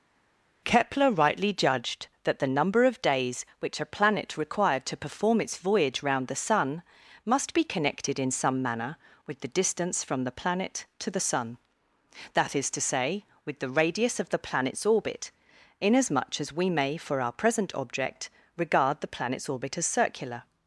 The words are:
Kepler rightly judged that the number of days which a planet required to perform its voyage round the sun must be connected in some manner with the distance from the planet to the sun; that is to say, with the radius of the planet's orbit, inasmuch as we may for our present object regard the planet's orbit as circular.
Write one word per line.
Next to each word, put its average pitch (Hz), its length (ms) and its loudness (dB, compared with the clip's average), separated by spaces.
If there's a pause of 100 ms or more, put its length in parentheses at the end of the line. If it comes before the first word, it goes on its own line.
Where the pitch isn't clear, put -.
(640)
Kepler 262 480 4
rightly 180 400 4
judged 131 560 0 (160)
that - 160 0
the 139 80 2
number 185 380 4
of 240 160 2
days 131 420 0 (160)
which - 200 -6
a 151 60 -4
planet - 520 0
required 156 480 0
to 151 100 -6
perform 208 460 0
its - 160 -6
voyage 175 440 2
round 135 260 0
the 139 80 -6
sun 165 460 0 (440)
must 262 260 0
be 330 120 2
connected - 540 -2
in 131 140 0
some 131 300 0
manner 120 340 -4 (300)
with - 140 -10
the - 80 -8
distance 180 560 -2
from 131 200 -2
the 123 80 -2
planet - 540 -4 (140)
to - 100 -6
the 190 100 -2
sun; 120 400 -2 (760)
that 160 200 2
is 139 160 0
to - 100 -6
say, 143 440 -2 (200)
with 147 140 -8
the 135 120 -4
radius 165 500 2
of 185 100 -4
the 165 80 0
planet's - 480 -2
orbit, - 460 0 (480)
inasmuch 202 600 2
as 139 120 -4
we 180 180 0
may 147 260 0
for 143 240 -2
our 120 120 -2
present 220 420 0
object - 560 -6 (260)
regard 160 440 2
the - 100 -8
planet's 127 380 -4
orbit 135 280 -4
as 170 100 -2
circular. 127 580 -2 (220)